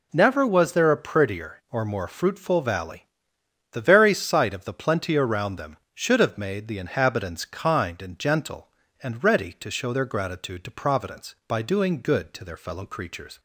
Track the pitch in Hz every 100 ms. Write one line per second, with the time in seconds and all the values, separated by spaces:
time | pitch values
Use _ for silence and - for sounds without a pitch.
0 | _ 151 220 269 262 185 170 175 160 147
1 | - 160 135 90 78 - _ 117 110 101
2 | 87 - 180 202 - 175 123 95 82 65
3 | _ _ _ _ _ _ _ 123 110 202
4 | 214 196 - 165 113 92 - - - 165
5 | - 151 127 107 104 90 76 - _ -
6 | - 247 156 - 98 101 110 101 87 -
7 | 131 117 95 85 - - 160 156 92 85
8 | 95 87 143 156 - - - _ _ _
9 | 131 113 185 226 87 - 107 - 123 127
10 | 127 107 95 90 - 90 - - 143 135
11 | - - - - _ 113 113 196 185 156
12 | - 127 82 - 90 80 - 85 101 -
13 | 87 - - -